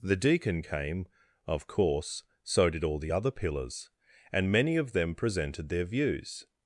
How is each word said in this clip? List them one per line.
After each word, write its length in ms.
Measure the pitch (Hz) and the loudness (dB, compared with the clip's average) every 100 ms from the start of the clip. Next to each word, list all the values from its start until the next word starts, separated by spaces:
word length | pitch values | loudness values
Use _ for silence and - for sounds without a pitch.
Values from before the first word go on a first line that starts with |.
The 120 | 92 | 0
Deacon 460 | 95 131 170 113 85 | 2 4 2 2 -2
came, 460 | - 76 71 90 90 _ _ _ - | -2 -6 -4 -4 -8 _ _ _ -4
of 200 | 78 - | -4 -2
course, 560 | - 87 73 - - _ _ | 2 2 2 -4 -12 _ _
so 260 | - - 87 | -2 4 4
did 140 | 80 | 2
all 160 | 78 76 | -2 -2
the 140 | 78 | -2
other 200 | 87 127 | 0 0
pillars, 580 | - 85 71 64 - - _ _ _ _ | -2 -4 -2 -6 -10 -16 _ _ _ _
and 200 | 95 95 | 0 4
many 240 | 110 151 165 | 4 4 2
of 160 | 139 | 2
them 220 | 95 85 | 0 0
presented 540 | 85 117 90 73 - 76 | 0 0 0 -2 -4 -4
their 160 | 87 | -2
views. 640 | 87 120 143 73 - - - _ | -2 0 0 -2 -6 -16 -18 _